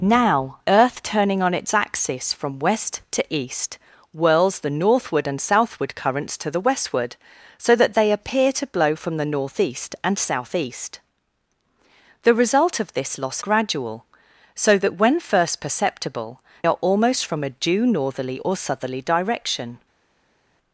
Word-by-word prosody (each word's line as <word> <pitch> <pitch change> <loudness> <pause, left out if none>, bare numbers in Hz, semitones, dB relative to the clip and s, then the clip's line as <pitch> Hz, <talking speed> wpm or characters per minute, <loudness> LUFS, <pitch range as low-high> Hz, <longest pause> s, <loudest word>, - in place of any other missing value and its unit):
Now, 195 - +3
earth 230 +5 +5
turning 200 -2 +1
on 180 -1 +2
its - - -3
axis 170 -10 0
from 140 -2 -7
west 210 +9 -1
to - - 0
east, 140 -5 -4 0.3
whirls 170 +3 +3
the 150 - -4
northward 165 - +1
and 140 -1 -4
southward 205 -9 +1
currents 140 +2 -3
to 155 - -5
the 170 - -2
westward, 260 +6 -1 0.4
so 235 - +5
that 235 -3 +3
they 215 -1 +4
appear 260 +6 +1
to 280 +1 -3
blow 155 -8 +1
from 160 0 -6
the 150 - -2
northeast 135 -3 -3
and 190 +2 +1
southeast. 125 +2 -4 1.2
The 235 0 +6
result 275 +7 +3
of 215 -6 -5
this 135 - -4
loss 135 -1 -5
gradual; 155 - -1 0.5
so 205 -2 +5
that 190 -4 -1
when 240 +11 +4
first 180 - +1
perceptible, 120 +1 -4 0.2
are 165 - +2
almost 215 +8 +2
from 165 -3 -5
a 140 - -3
due 170 - 0
northerly 135 - -1
or 185 - -2
southerly 130 -5 -5
direction. 165 - -2
175 Hz, 145 wpm, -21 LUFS, 140-220 Hz, 1.2 s, The